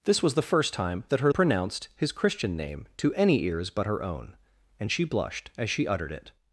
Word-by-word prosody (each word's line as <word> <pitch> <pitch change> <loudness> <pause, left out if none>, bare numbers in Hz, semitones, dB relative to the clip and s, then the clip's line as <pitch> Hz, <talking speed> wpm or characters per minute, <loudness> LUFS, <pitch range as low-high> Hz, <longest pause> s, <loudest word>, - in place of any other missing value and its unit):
This 205 -2 +4
was 165 -5 +4
the 155 +6 0
first 160 -4 +4
time 90 +2 -3
that 140 - +3
her 145 +1 +5
pronounced 125 - +2
his 150 -1 -1
Christian 145 - 0
name 75 -2 -8
to 145 - +1
any 190 -9 +5
ears 90 +1 -2
but 105 0 -2
her 105 - -2
own, - - -8 0.5
and 105 - -3
she 170 - +2
blushed 155 - -3
as - - -2
she - - +1
uttered - - -2
it. - - -12
135 Hz, 220 wpm, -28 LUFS, -, 0.5 s, her